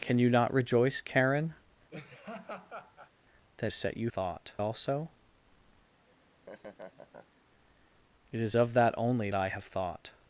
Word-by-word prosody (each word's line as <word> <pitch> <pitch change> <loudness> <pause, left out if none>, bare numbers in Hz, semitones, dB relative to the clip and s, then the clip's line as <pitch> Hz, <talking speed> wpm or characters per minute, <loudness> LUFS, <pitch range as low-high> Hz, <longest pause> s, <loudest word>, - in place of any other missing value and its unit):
Can 125 - +1
you 120 0 +5
not 120 -1 +4
rejoice, 130 0 +3
Karen, 140 +5 +1 2.1
that - - -2
set - - 0
you 115 +1 -3
thought 95 -5 -6
also? 135 +9 -3 3.2
It 115 - -4
is 115 +1 +1
of 120 0 +4
that 120 -2 +5
only 115 -3 0
I 95 -1 0
have - - -8
thought. - - -7
120 Hz, 105 wpm, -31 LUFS, 115-130 Hz, 3.2 s, you